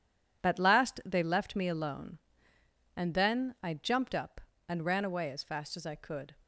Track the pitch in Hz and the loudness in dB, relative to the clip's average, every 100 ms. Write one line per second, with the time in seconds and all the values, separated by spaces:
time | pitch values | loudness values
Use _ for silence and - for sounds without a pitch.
0 | _ _ _ _ 185 175 185 220 254 - | _ _ _ _ 0 4 6 8 6 -4
1 | 190 180 165 180 - 202 180 160 156 135 | -2 0 2 0 0 -2 -2 0 -2 -4
2 | - 165 _ _ _ _ _ _ _ - | -10 -14 _ _ _ _ _ _ _ -4
3 | 175 165 202 240 262 - 180 156 - 247 | 0 2 2 2 -2 -6 -6 -4 0 0
4 | 254 170 - - - _ - 175 160 190 | 0 -4 -6 -12 -18 _ -6 -4 0 0
5 | 202 180 156 135 - 151 147 175 160 151 | 0 -2 -4 -6 -6 -8 -6 -8 -8 -10
6 | - 147 135 - | -8 -8 -8 -18